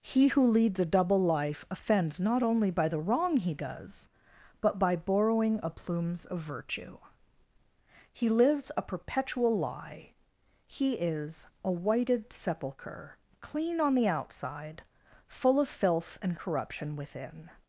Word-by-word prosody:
He 270 +1 +5
who 275 -2 +5
leads 225 -4 +4
a 180 - +3
double 190 +3 +4
life 150 -4 0
offends 190 -4 0
not 230 +7 +1
only 225 -4 +3
by 165 -3 +1
the 160 -1 -3
wrong 250 - +1
he 180 -9 0
does, - - -9 0.5
but 210 -2 +2
by 180 -2 +3
borrowing 220 +5 +2
a 165 - -3
plumes 170 +1 -5
of 180 -2 -6
virtue. 150 -3 -8 1.1
He 235 - -1
lives 275 +5 +4
a - - 0
perpetual 235 +4 -1
lie; - - -6 0.5
he 270 -2 -1
is 160 -4 -4 0.2
"a 190 - 0
whited 225 +6 0
sepulchre, 155 -7 -5 0.2
clean 325 +2 -3
on 290 -3 +3
the 240 -4 +4
outside, 155 -2 -5 0.4
full 260 +2 +3
of 290 - +1
filth 170 -7 0
and 180 -4 -2
corruption 150 -2 -5
within." 130 - -11
195 Hz, 140 wpm, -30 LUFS, 165-240 Hz, 1.1 s, He